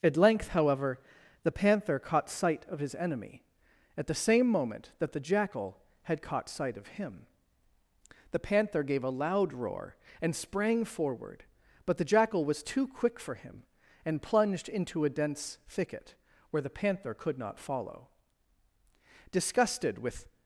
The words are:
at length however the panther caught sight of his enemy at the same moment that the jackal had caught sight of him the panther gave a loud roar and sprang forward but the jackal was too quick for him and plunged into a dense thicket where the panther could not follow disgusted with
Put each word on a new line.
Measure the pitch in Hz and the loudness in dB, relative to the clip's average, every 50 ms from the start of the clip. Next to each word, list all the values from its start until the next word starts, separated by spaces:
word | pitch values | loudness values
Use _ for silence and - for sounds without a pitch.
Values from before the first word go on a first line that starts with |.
| - | 4
at | 165 135 | 4 6
length | 156 185 208 - - - - | 8 6 6 6 4 -2 -2
however | - 175 151 143 139 135 139 135 127 - _ - - - - - _ _ _ | 0 2 4 4 2 2 0 -4 -4 -4 _ -20 -20 -20 -20 -20 _ _ _
the | 165 | -2
panther | - - 196 202 208 208 202 - 147 131 | 0 4 4 4 4 4 2 0 -2 -2
caught | - - 165 151 - - | 0 2 2 2 2 0
sight | - - - 175 156 - - | -4 0 0 0 0 0 -4
of | - 185 143 | -10 -6 -4
his | 147 135 - | -4 -6 -4
enemy | - 175 180 151 117 101 104 - - _ _ _ _ _ _ _ _ _ _ _ | -4 -2 -2 -2 -4 -6 -10 -16 -20 _ _ _ _ _ _ _ _ _ _ _
at | - 151 | -8 -4
the | - 156 | -4 -4
same | - - - 226 233 254 | 0 2 4 6 6 6
moment | 247 220 170 131 113 107 113 - - _ _ | 4 4 2 2 0 -4 -8 -14 -18 _ _
that | 165 147 | -4 -2
the | - 147 | -2 -6
jackal | 131 151 196 208 208 190 - 131 101 95 - - _ _ _ _ _ | 0 2 2 2 2 0 -2 -6 -6 -6 -8 -14 _ _ _ _ _
had | - 165 - | -4 -4 -4
caught | - - 147 127 - - | -2 -4 -4 -4 -4 -4
sight | - - 147 131 110 | -6 -4 -4 -4 -4
of | 101 104 - - | -6 -14 -14 -10
him | - 202 139 95 - - _ _ _ _ _ _ _ _ _ _ _ _ _ _ _ _ - - - _ - | -8 -8 -8 -10 -14 -20 _ _ _ _ _ _ _ _ _ _ _ _ _ _ _ _ -20 -20 -20 _ -6
the | - 165 | -6 -6
panther | - - 202 208 214 208 - 160 143 | -2 2 2 2 2 2 0 -2 0
gave | 135 143 135 120 | 0 0 0 0
a | 131 | -2
loud | 131 127 143 165 185 202 196 160 139 | -2 -2 -2 0 2 2 2 2 0
roar | 123 120 95 - 50 - - - _ _ - - - | -4 -4 -4 -4 -6 -10 -12 -16 _ _ -20 -10 -2
and | - 165 160 | -2 -2 -2
sprang | - - - - 196 208 220 233 233 226 | -2 -8 -6 -2 0 2 2 2 2 0
forward | - - - 160 139 123 - - 50 - - - _ _ _ _ _ _ _ _ | -4 -2 -2 -2 -2 -2 -4 -8 -14 -14 -16 -20 _ _ _ _ _ _ _ _
but | - 175 | -2 0
the | - 170 | 0 2
jackal | 135 202 220 220 220 214 175 151 | 4 6 4 4 4 2 0 2
was | 143 147 - - | 0 0 -2 -4
too | - - 269 269 | -4 -2 0 -2
quick | 262 - - - 240 240 - | -2 -2 0 0 0 0 -2
for | - - 131 | -10 -10 -10
him | - - - - 110 - _ _ _ _ _ _ _ _ | -10 -10 -18 -18 -18 -20 _ _ _ _ _ _ _ _
and | 165 156 143 | -4 -4 -4
plunged | - - - 214 214 208 190 165 - - | -2 2 4 4 4 4 0 -4 -6 -4
into | - 202 170 - - 165 151 | -2 -2 -2 -2 0 0 0
a | 147 | 2
dense | 127 156 151 151 143 - - - - _ _ | 2 0 -2 -2 -2 -6 -10 -12 -14 _ _
thicket | - - - 175 - - - - - - _ _ _ _ _ _ _ | -8 -4 -4 -4 -4 -6 -14 -14 -18 -20 _ _ _ _ _ _ _
where | - 151 | -4 -4
the | 135 139 | -4 -4
panther | - - 202 202 190 185 - 120 107 | -6 -2 0 0 0 0 -4 -10 -10
could | - - 165 135 | -4 -2 -4 -2
not | 131 117 101 - - | -2 -6 -8 -8 -10
follow | - - 139 127 101 - 82 82 131 _ _ _ _ _ _ _ _ _ _ _ _ _ _ _ _ _ _ _ _ _ - - - - | -6 -4 -4 -4 -4 -8 -10 -14 -18 _ _ _ _ _ _ _ _ _ _ _ _ _ _ _ _ _ _ _ _ _ -20 -20 -20 -4
disgusted | - 180 - - - 247 240 - - - - 135 98 113 | -4 -2 -2 0 2 2 2 2 2 -2 -2 -2 -2 -2
with | 117 120 - - - - _ _ _ | -4 -6 -6 -6 -16 -18 _ _ _